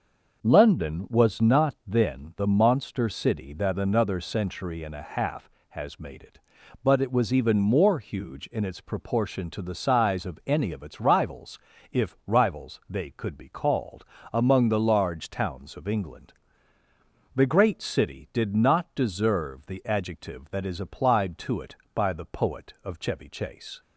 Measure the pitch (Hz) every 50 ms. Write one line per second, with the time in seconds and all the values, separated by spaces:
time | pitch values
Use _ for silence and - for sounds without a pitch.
0 | _ _ _ _ _ _ _ _ - 110 135 185 233 226 180 107 85 78 78 85
1 | 98 - 113 113 117 110 - - 117 113 127 143 156 143 - _ _ 101 95 117
2 | 107 80 64 67 71 80 82 - 101 101 101 101 110 117 127 139 - - _ -
3 | 120 110 - - - 135 98 - 65 71 76 80 101 95 90 95 98 98 101 113
4 | 113 98 95 90 - - - 113 107 92 - - 95 87 82 82 78 78 76 73
5 | 76 - - 123 110 85 - - - _ _ _ _ _ _ - 73 73 - _
6 | 78 71 65 65 - - _ - _ _ _ _ - - - - - 131 135 127
7 | 135 127 127 123 117 98 123 131 117 113 110 104 98 104 117 147 185 208 185 135
8 | - - - 95 98 85 135 139 - - - 113 107 95 87 - _ - - 98
9 | _ - - 117 104 - - - 90 82 - - 90 90 90 - - 139 127 120
10 | 113 104 95 92 - 95 82 - _ - 143 160 135 90 78 67 71 - - -
11 | 110 135 170 190 151 90 - - - - - - _ _ _ - - _ - 127
12 | 110 92 - _ _ - 107 120 120 98 76 71 69 - - - _ - 92 101
13 | 85 71 - - - 95 73 71 67 65 - - - 147 131 85 - - - -
14 | - _ - - - - - 117 120 127 135 131 120 110 110 107 110 110 110 104
15 | 98 87 85 80 - - - - 117 85 65 64 69 71 - 85 82 98 110 110
16 | 92 76 60 - 71 - _ _ _ _ _ _ _ _ _ _ _ _ _ _
17 | _ _ _ _ _ _ _ 127 135 127 147 180 214 220 - _ - - - 143
18 | 113 78 67 67 - _ _ 123 113 104 98 107 113 131 156 180 175 _ _ -
19 | 131 110 85 87 107 113 104 90 78 69 67 67 - - 95 92 _ 113 107 101
20 | 92 - 85 _ - - 69 64 76 - - 98 95 95 90 85 87 - - -
21 | 135 127 120 107 98 92 85 - - - 123 90 - - - _ _ _ _ 113
22 | 104 95 87 78 82 _ - - - 92 71 - - - - _ _ 98 90 -
23 | - - 87 73 71 71 - - 104 67 - _ - - - - _ _ _